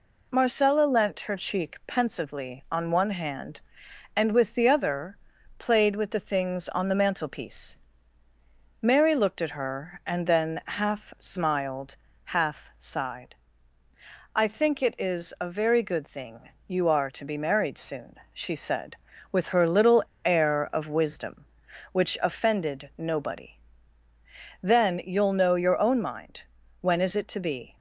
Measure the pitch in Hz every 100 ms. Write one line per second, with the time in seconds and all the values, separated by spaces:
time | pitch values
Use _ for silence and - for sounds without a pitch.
0 | _ _ _ 254 254 - 277 294 294 240
1 | 208 - - 196 - 196 156 - - -
2 | 240 - 151 147 131 127 - 165 165 170
3 | 202 185 156 135 139 156 - - - -
4 | - - 220 226 226 - 240 285 185 139
5 | 170 - - _ - - - 226 208 202
6 | 208 214 - 190 185 180 - - 190 196
7 | 202 190 143 - 110 - - - _ _
8 | _ _ _ _ _ _ _ _ 220 269
9 | 311 294 196 - 160 147 135 135 165 -
10 | - 175 170 165 160 160 - - 208 208
11 | - - - 185 160 143 139 131 135 -
12 | _ _ - 175 156 151 - _ - 156
13 | 131 123 127 - _ _ _ _ _ _
14 | - - - - 214 - 302 294 254 -
15 | 190 175 165 - 175 180 220 240 220 170
16 | 143 143 123 117 - _ - 180 170 151
17 | 135 - 143 147 151 214 160 - - 131
18 | 117 - - - - 156 - 127 - -
19 | _ - - 190 - 180 165 185 226 233
20 | - _ 180 170 151 147 - 160 151 151
21 | 156 - - - - _ _ - - 185
22 | 175 - 139 - 226 208 160 139 147 -
23 | 165 160 143 98 - _ - _ _ _
24 | _ _ _ - - - 185 240 208 175
25 | - 185 202 190 180 180 180 185 214 277
26 | 151 110 - - - _ - _ 180 175
27 | 185 208 202 196 175 131 113 _